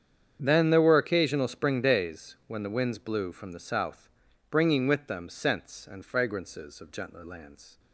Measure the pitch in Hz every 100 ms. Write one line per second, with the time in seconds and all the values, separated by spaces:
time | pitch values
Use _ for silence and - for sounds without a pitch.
0 | _ _ _ _ 131 156 160 160 160 156
1 | - 170 151 147 123 - 143 131 131 113
2 | 85 80 - - _ 110 101 113 127 104
3 | - 107 92 - 98 85 - 113 85 -
4 | _ _ _ _ _ 151 165 143 127 143
5 | - 92 87 - 147 98 - - - 98
6 | - 127 123 101 82 - 76 - 82 -
7 | 95 85 85 87 73 71 - _ _